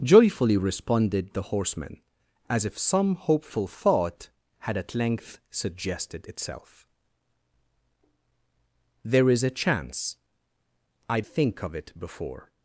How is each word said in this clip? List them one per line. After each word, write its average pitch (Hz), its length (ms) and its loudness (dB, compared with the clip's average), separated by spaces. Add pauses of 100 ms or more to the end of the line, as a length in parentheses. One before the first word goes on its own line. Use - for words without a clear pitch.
joyfully 131 560 6
responded 98 760 0
the 95 100 -4
horseman, - 580 -6 (480)
as 113 160 -2
if 101 120 -6
some 196 380 2
hopeful 175 520 -2
thought 98 640 -2 (300)
had 107 180 -6
at - 180 -8
length 117 440 -4 (100)
suggested - 760 -8
itself. - 640 -14 (2250)
"There 131 260 4
is 123 140 4
a 131 80 0
chance. 87 640 -6 (920)
I 113 140 0
think 131 400 -2
of 80 120 -6
it 78 240 -10
before. 82 520 -12 (140)